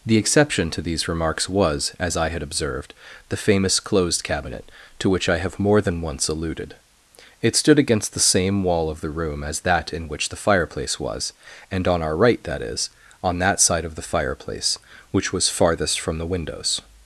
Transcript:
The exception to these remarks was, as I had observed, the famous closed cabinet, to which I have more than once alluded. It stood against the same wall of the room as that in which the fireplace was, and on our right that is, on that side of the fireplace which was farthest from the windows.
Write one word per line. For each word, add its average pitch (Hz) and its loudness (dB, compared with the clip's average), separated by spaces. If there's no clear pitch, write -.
The 113 4
exception 104 2
to - -6
these 80 -4
remarks 82 -2
was, 87 0
as 87 -2
I 80 0
had 80 -6
observed, 71 -6
the - -4
famous 95 4
closed 90 2
cabinet, - -6
to - 0
which 92 2
I 85 4
have 87 -4
more 104 6
than 90 0
once 82 -2
alluded. 78 -6
It 113 2
stood 151 4
against 113 2
the 104 -6
same 98 2
wall 85 0
of 78 -8
the 80 -6
room 73 -4
as 76 -6
that 85 0
in 80 -8
which 73 -6
the - -8
fireplace 85 0
was, - -6
and 95 -2
on 87 2
our 78 -2
right 113 4
that 67 -6
is, 57 -6
on 90 0
that 92 2
side 82 2
of 80 -10
the 80 -10
fireplace - -4
which - 0
was 90 0
farthest 82 2
from 82 -4
the 82 -4
windows. - -4